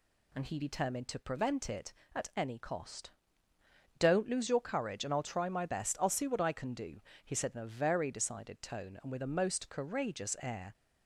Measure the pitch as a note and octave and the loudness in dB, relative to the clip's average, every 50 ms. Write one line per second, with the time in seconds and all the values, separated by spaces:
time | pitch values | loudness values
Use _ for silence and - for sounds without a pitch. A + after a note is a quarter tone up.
0 | _ _ _ _ _ _ - C#3 C3+ - E3 D3 D3 C#3+ - - D3+ B2+ B2 B2 | _ _ _ _ _ _ -6 -6 -4 -2 -2 -4 -2 -4 0 0 0 0 0 -2
1 | B2 - - - _ - C3 D3 G#3+ C4+ C#4+ C4 - - A2 F#2 - - - - | -4 -6 -8 -8 _ -4 0 2 2 2 2 0 -2 -4 -4 -4 -6 -10 -16 -18
2 | - _ - - - - _ G#3+ D#3+ C3 A#2+ A#2 - - B2 F2 - - - - | -20 _ -8 -6 -6 -4 _ -2 -2 -2 -2 -8 -6 -6 -6 -6 -6 -10 -14 -14
3 | - - _ _ _ _ _ _ _ _ _ _ _ _ _ - _ _ _ - | -14 -16 _ _ _ _ _ _ _ _ _ _ _ _ _ -20 _ _ _ 8
4 | E3+ E3 F3 G#3 A3 A#3+ B3 B3+ A3+ G#3+ B3 A#3+ - - - D#3 A#2 G#2+ G2+ G2+ | 8 10 10 8 6 2 0 0 2 4 4 4 4 2 0 0 0 0 -4 -4
5 | - C#3+ C#3+ D3 - - - F3 F3 F#3 F#3 F3+ F3+ E3 A#2+ F#2+ G#2+ - - - | 0 0 0 0 0 0 0 0 0 0 0 -2 -2 0 -2 -2 -2 -2 0 2
6 | - F#3+ - - C#4+ C#4 B3+ G3+ E3+ E3 D#3 - - B2+ B2 - A2 E2 D2 - | 2 2 2 2 0 0 2 2 2 2 2 0 -4 -6 -4 -4 -6 -8 -8 -14
7 | - - - - _ - C#3 - - B2 - A#2+ A2+ A2+ A2 A#2+ C#3+ D3+ F3 F3+ | -18 -20 -20 -20 _ -4 -2 -2 -2 -2 -2 -4 -8 -8 -2 0 2 4 4 4
8 | D#3 C3+ - A2 - - A#2+ G#2 G#2 - - _ - - A#2 G#2+ F#2 F#2+ F#2+ - | 2 0 -2 -2 -4 -4 -4 -8 -10 -10 -12 _ -8 -8 -6 -6 -6 -8 -10 -10
9 | - C3+ C3 B2+ C3+ C3+ D3 F3 F#3 F#3 - - - - - - C#3 D3+ G#3 C4+ | -6 -6 -4 -2 -2 0 2 2 2 2 0 -2 -6 -6 -6 -6 -6 -4 -4 -2
10 | C#4 A3+ E3 - G2 G2+ - - - B2+ A#2 F#2+ F2+ G2 - _ _ _ _ _ | -2 -2 -4 -4 -4 -4 -4 -4 -4 -4 -4 -4 -8 -10 -14 _ _ _ _ _
11 | _ | _